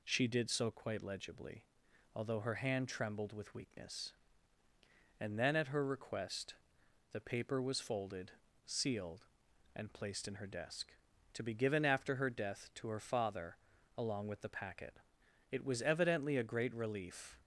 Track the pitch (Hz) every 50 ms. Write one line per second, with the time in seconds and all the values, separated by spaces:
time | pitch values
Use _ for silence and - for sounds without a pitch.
0 | _ - - - 135 117 117 123 113 - - - 120 113 - - - 113 110 101
1 | 92 95 98 92 - - 82 - - - - 110 - _ _ _ _ _ - -
2 | _ _ _ 113 110 110 117 107 104 120 110 - 135 135 131 131 131 123 - -
3 | 120 107 104 104 107 101 107 104 101 - - 110 104 _ - - - - - -
4 | - - - _ _ _ _ - _ _ _ _ _ _ _ _ - _ - -
5 | - _ _ - - 107 104 110 120 139 151 160 156 131 143 147 143 135 135 127
6 | - - 110 98 92 92 - - - - - - _ _ _ - - - _ -
7 | _ _ - 107 - - - 120 120 - 139 131 127 131 131 - - - 120 101
8 | 98 95 95 92 92 90 - - - _ _ - _ - - - - 143 123 104
9 | 92 85 82 - - - _ _ _ _ _ _ - - - 113 110 104 - -
10 | 113 101 98 - - 107 98 98 104 98 101 87 78 - - - - - - -
11 | _ _ _ _ - - - - 113 117 113 110 131 135 147 156 151 143 135 131
12 | - - 135 127 135 131 117 - 104 101 98 - - - _ - - 113 107 104
13 | - - - 123 113 107 98 95 85 85 - _ - _ - - - _ _ -
14 | 120 113 104 101 101 104 104 - - 107 - - 104 95 - - - - - -
15 | - _ _ _ _ _ _ _ _ _ - 127 123 135 127 117 117 143 160 156
16 | 180 170 170 156 135 151 143 131 113 110 117 117 120 127 113 117 113 107 107 101
17 | 92 92 - - - - - - -